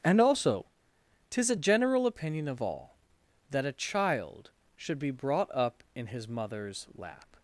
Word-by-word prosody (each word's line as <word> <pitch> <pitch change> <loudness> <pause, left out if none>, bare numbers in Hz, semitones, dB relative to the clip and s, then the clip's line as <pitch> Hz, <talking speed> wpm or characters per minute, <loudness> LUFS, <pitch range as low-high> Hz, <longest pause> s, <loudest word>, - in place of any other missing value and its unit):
And 180 +7 +7
also 265 +4 +5 0.6
'tis 245 -1 +2
a 245 - +3
general 245 - +4
opinion 155 -9 -2
of 130 -3 -6
all, - - -6 0.5
that 135 0 0
a 140 - -2
child 200 +9 -1 0.3
should 165 -3 -5
be 145 -1 -2
brought 140 +9 -1
up 120 0 -1
in 120 -3 -9
his 115 -2 -9
mother's 105 -3 -7
lap. - - -15
145 Hz, 155 wpm, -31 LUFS, 120-205 Hz, 0.6 s, And